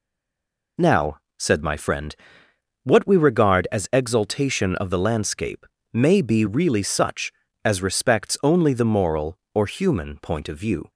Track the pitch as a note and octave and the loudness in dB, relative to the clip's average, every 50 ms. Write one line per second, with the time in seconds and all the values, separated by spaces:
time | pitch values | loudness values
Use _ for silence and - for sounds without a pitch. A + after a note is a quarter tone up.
0 | _ _ _ _ _ _ _ _ _ _ _ _ _ _ _ - F3 E3 B2 E2 | _ _ _ _ _ _ _ _ _ _ _ _ _ _ _ 0 2 2 4 2
1 | D2 D2+ D2+ _ _ _ _ _ - - G2 D#2 D#2 D#2 D2+ D2 - - E2 C#2+ | 0 -2 -8 _ _ _ _ _ 0 0 2 2 2 0 -2 -2 -2 -4 -4 -4
2 | D2 D2+ - _ - - - - _ _ _ _ _ _ _ _ _ B2+ D3+ A#3 | -6 -10 -12 _ -20 -20 -20 -20 _ _ _ _ _ _ _ _ _ 2 2 2
3 | - - G3+ F3+ D3+ C#3+ A2 A#2 A2 G2+ F#2 F#2 F2 - - G#2+ F2 - - C3+ | 4 4 2 4 4 4 4 4 4 4 4 2 2 -2 -4 -4 -2 0 0 0
4 | C3 A2+ A#2+ A2+ G#2 - - - C#3 C3+ - - G#2+ F#2 F2+ - G2+ F#2 F#2 F2+ | 0 0 0 0 0 -2 -4 -4 -4 -4 -2 -2 -2 -2 -2 -2 -4 -4 -2 -2
5 | F#2 A2 A#2 A2 G2+ - - - D#2 A1+ G1+ _ - _ _ _ _ _ - A2+ | 0 0 0 -2 -2 -4 -6 -6 -6 -8 -8 _ -18 _ _ _ _ _ -2 0
6 | B2+ D3+ G3 G#3 C#3+ A2 A2+ A2 G#2+ G2+ G2 C3+ F3+ E3+ A#2 G#2 G2 - - - | 2 4 4 2 2 0 0 0 0 0 0 0 0 0 0 -2 -2 -2 -2 -2
7 | - - - - - - _ _ _ _ _ _ _ A2+ G#2 F2+ F#2 F#2+ - - | -2 -4 -4 -8 -10 -10 _ _ _ _ _ _ _ -2 0 0 -2 -2 -2 -2
8 | - C3 A#2 G#2 - - - - - C#3+ E3+ F#3 E3 D3 C3 A2+ A#2+ A2+ G#2+ G2+ | 2 2 0 0 0 -6 -6 0 2 2 2 4 4 2 2 2 0 2 2 2
9 | F#2+ E2 D#2 D#2 D2+ D#2 E2 _ _ _ _ G#2+ G#2 F#2+ - - F#3+ F#3+ C#3+ F2+ | 2 0 0 -2 -4 -6 -8 _ _ _ _ -2 -2 -2 -4 -4 -2 -2 0 -2
10 | D2+ D2 C#2+ - - - F2 D2+ D2+ - D#2 D2 G2 A2+ F#2+ D2+ - - _ | -4 -8 -14 -14 -6 -6 -6 -6 -6 -8 -10 -8 -4 -4 -4 -4 -6 -12 _